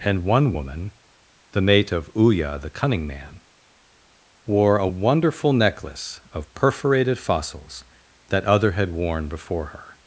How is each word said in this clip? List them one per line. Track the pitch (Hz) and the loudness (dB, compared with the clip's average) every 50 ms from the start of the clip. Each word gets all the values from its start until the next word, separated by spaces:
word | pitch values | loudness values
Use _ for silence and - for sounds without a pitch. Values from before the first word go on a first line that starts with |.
| - | -2
And | 101 98 92 87 | -2 -2 -2 0
one | 95 110 135 147 127 87 | 0 2 2 2 2 0
woman, | 76 69 67 71 80 90 104 - _ _ _ _ _ _ _ _ _ _ _ | -2 -6 -8 -10 -10 -10 -12 -14 _ _ _ _ _ _ _ _ _ _ _
the | - 104 | -2 0
mate | 95 101 101 101 98 - | 4 6 4 4 4 2
of | 90 82 73 - - | -4 -4 -4 -4 2
Uya | 110 110 117 107 85 76 71 73 71 | 4 4 4 4 2 -2 -4 -6 -8
the | 69 80 | -10 -12
Cunning | - - - 143 120 85 78 | -6 -4 -2 -2 -2 -2 -4
Man, | 73 67 69 71 - 80 - _ _ _ _ _ _ _ _ _ _ _ _ _ _ _ _ _ _ _ _ _ | -8 -10 -12 -16 -18 -20 -20 _ _ _ _ _ _ _ _ _ _ _ _ _ _ _ _ _ _ _ _ _
wore | - 101 104 104 101 101 | -2 2 4 4 4 4
a | 101 95 | 4 2
wonderful | 92 90 92 95 117 143 160 160 160 - - - 147 139 | -2 -2 0 0 2 2 2 2 0 -2 0 0 2 4
necklace | 120 110 101 - - - 73 67 - - - - - _ - | 4 4 2 2 -2 -12 -14 -12 -12 -14 -14 -16 -18 _ -12
of | - 85 78 _ _ | -12 -12 -12 _ _
perforated | - - 135 127 - - 139 139 131 127 127 127 | 0 0 0 0 0 0 0 2 2 2 0 -2
fossils | - - - 92 80 73 - - 76 71 - - - - _ _ _ _ _ _ _ _ | -4 -2 -2 -2 -2 -2 -6 -12 -16 -18 -18 -18 -20 -20 _ _ _ _ _ _ _ _
that | _ - 95 90 | _ -2 0 4
other | 104 101 101 107 104 | 4 4 4 4 2
had | 87 98 101 90 82 | 2 0 -2 -2 -2
worn | 82 87 82 82 80 78 | -4 -2 -2 -2 -4 -4
before | 76 78 80 - - 90 85 76 | -6 -8 -12 -8 -6 -6 -6 -6
her. | 76 - - - - - _ _ | -8 -12 -18 -20 -20 -20 _ _